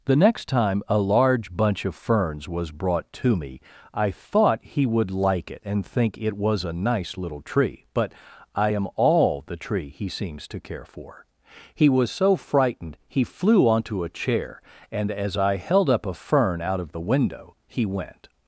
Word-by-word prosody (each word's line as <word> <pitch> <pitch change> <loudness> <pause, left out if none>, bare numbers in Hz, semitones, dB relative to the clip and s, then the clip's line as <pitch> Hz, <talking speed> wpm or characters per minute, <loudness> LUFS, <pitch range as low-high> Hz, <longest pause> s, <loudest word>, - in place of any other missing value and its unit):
The 135 - +4
next 210 +10 +4
time 105 -6 +1
a 105 - +2
large 105 0 +3
bunch 105 -1 +1
of 95 - -2
ferns 85 -10 -1
was 85 -2 -4
brought 85 +2 -2
to 125 -3 +2
me. 70 -7 -8 0.3
I 105 -1 +1
thought 210 - +2
he 140 -3 0
would 115 -4 +1
like 95 -2 0
it - - -12
and 100 -1 -2
think 115 -5 -1
it 110 -2 -3
was 105 -2 0
a 85 - -4
nice 95 0 -2
little 85 -6 -7
tree, - - -1
but - - 0 0.4
I 105 +1 +2
am 105 -2 -1
all 70 - +4
the - - -8
tree 70 - -4
he 75 +8 -7
seems 85 -5 -7
to - - -9
care - - -11
for. - - -17 0.5
He 150 - +6
was 130 -3 +3
so 195 0 +3
frightened 125 - 0
he 130 -3 +1
flew 195 - +4
onto 110 -5 +1
a - - -7
chair, - - -3 0.3
and 105 0 -2
as 100 -1 -3
I 100 -1 +2
held 185 - +2
up 115 -4 +2
a 95 - -3
fern 85 0 +1
out 95 +2 -2
of 85 -5 -8
the 85 - -7
window 125 +10 -1
he 120 - -2
went. 95 -2 -7
100 Hz, 190 wpm, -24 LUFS, 90-120 Hz, 0.5 s, He